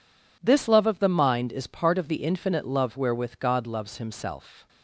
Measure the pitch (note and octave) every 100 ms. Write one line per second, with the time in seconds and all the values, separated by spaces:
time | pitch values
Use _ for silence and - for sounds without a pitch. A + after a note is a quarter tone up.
0 | _ _ _ _ F#3 C#4 - A3 G#3 G3
1 | G3 F3 C#3 A#2+ B2 B2+ - - E3 F3+
2 | D3 D#3 C#3 F3+ F#3+ E3+ A2+ C3+ B2+ C3+
3 | C3 A#2+ A#2+ - B2+ B2+ A#2 A2+ G#2+ -
4 | A2+ - G2+ C#2 - - _ _